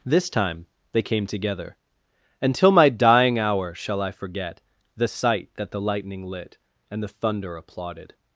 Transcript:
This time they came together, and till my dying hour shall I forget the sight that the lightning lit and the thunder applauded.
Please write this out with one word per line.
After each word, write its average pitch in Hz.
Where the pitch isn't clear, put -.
This 156
time 85
they 113
came 107
together, 98
and 135
till 190
my 165
dying 120
hour 101
shall 98
I 95
forget 92
the 113
sight 110
that 104
the 104
lightning 98
lit 92
and 107
the 104
thunder 101
applauded. 82